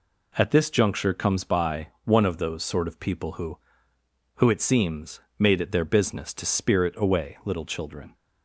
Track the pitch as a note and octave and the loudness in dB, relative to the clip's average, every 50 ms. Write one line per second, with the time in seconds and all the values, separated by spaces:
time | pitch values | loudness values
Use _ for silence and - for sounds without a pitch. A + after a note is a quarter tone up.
0 | _ _ _ _ _ _ _ - G#2 - - D#3 D#3 - - - A2+ G#2 F#2+ - | _ _ _ _ _ _ _ 0 0 4 4 2 2 4 2 2 2 2 0 0
1 | - G2 F2+ - - G2+ F#2+ F#2 - _ F#2 F2 E2+ D#2+ D#2 D#2 D#2 - _ _ | -2 -2 -2 0 0 0 0 0 0 _ 0 0 0 -2 -4 -6 -8 -12 _ _
2 | _ - G#2+ A2+ G#2 F#2+ E2+ D#2+ F2 D#2+ D#2+ D#2+ - - - F2+ E2+ E2+ - _ | _ 4 4 6 6 4 0 -2 -4 -4 -4 -6 -8 -4 -2 -2 -2 -2 -6 _
3 | - G2+ F2+ - - D#2+ - - F2+ D#2+ - _ _ _ _ _ _ _ _ _ | -6 -6 -6 -4 -6 -8 -6 -6 -8 -8 -8 _ _ _ _ _ _ _ _ _
4 | _ _ _ _ _ _ _ - B2+ A#2+ G#2+ - - - C3+ B2 G2+ E2+ D#2+ D2+ | _ _ _ _ _ _ _ 2 4 4 4 0 0 0 2 2 2 0 -4 -8
5 | D2+ - - - _ _ _ _ G#2 G#2 G2 F2 F2 E2+ F#2 F2+ E2 D#2 - G#2 | -10 -14 -18 -20 _ _ _ _ 4 4 4 2 0 -2 0 -2 0 2 2 2
6 | F#2+ - - - - - - - - - - - - - G#2 F#2 F2+ F2 - - | 2 0 -6 -10 -12 -12 -12 -8 -6 -6 -6 -2 0 2 2 2 2 0 -2 -2
7 | G#2+ F#2+ F#2+ E2+ D2 C#2+ - - - G#2 F2+ E2+ D#2 - - - - D2+ D#2+ D2 | 0 0 0 0 -2 -6 -14 -10 -6 -6 -6 -6 -6 -8 -8 -8 -8 -10 -12 -16
8 | C#2+ E2+ _ _ _ _ _ _ | -16 -16 _ _ _ _ _ _